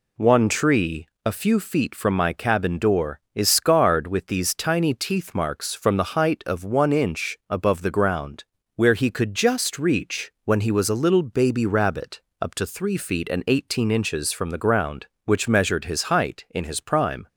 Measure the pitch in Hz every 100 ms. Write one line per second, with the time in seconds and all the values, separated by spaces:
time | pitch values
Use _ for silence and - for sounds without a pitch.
0 | _ - 110 123 110 - 151 131 85 80
1 | 80 _ 110 - 202 220 - 170 110 -
2 | 104 95 85 80 117 107 92 85 110 95
3 | 76 73 _ - 104 - - 160 110 82
4 | 80 95 - 95 87 - - 170 165 123
5 | - 190 - 95 78 73 - - 110 98
6 | 90 160 160 156 - 90 92 127 147 147
7 | 113 78 - - _ 101 104 87 92 87
8 | 98 85 71 73 - _ _ - 117 113
9 | 127 - 110 101 233 254 - - 165 110
10 | - - - _ - 107 113 104 98 110
11 | 160 185 139 131 127 120 110 107 101 78
12 | - - _ _ 90 - 95 - 202 185
13 | - 90 85 90 - 135 _ - 110 113
14 | 104 76 73 - 87 82 107 113 76 71
15 | - _ - 104 - 107 92 85 - 78
16 | - 175 82 - - 87 78 - - 156
17 | 110 67 -